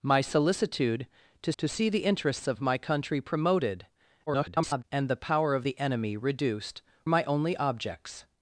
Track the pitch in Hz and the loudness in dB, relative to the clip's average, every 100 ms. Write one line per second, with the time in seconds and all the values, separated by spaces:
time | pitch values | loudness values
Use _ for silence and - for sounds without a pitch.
0 | 139 135 131 156 151 190 208 - 123 117 | 4 2 4 2 2 2 -2 2 0 0
1 | 127 _ _ _ - 151 151 - 220 208 | -6 _ _ _ -4 -2 -4 0 2 2
2 | 185 196 147 127 - 110 135 127 - 147 | 2 2 0 0 -4 0 0 0 0 -2
3 | 135 147 - 156 165 185 120 92 - _ | 0 -4 -2 0 2 2 0 -4 -12 _
4 | _ _ - 139 - - 160 135 - 139 | _ _ -2 -2 0 -2 0 -4 -2 -2
5 | 135 127 - 156 156 135 131 - 139 120 | 0 -2 0 2 2 2 0 -2 0 0
6 | 110 104 131 135 139 107 - - _ _ | -2 -2 -2 0 0 0 -6 -14 _ _
7 | - 165 147 147 160 - 139 117 107 82 | 0 0 2 0 0 0 -2 -2 -6 -8
8 | - - - _ | -12 -16 -20 _